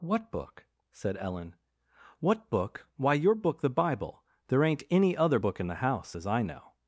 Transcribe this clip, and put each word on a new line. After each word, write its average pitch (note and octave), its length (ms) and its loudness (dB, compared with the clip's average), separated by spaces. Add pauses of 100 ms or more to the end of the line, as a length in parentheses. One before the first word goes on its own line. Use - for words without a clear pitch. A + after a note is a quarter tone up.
"What A3 300 -4
book?" - 340 -10 (260)
said G2 260 -4
Ellen. F2+ 380 -8 (640)
"What G#3+ 300 -2
book? - 380 -2 (100)
why C3+ 160 2
your E3 220 4
book G#3 280 -2
the C#3 80 0
Bible B2+ 560 -2 (240)
there C3+ 160 4
ain't D#3+ 240 0
any F#3 280 4
other D#3 220 4
book G2+ 240 0
in F2+ 80 0
the F2 80 -4
house, B2 400 -2
as E2+ 120 -8
I A2 160 0
know. - 320 -8 (140)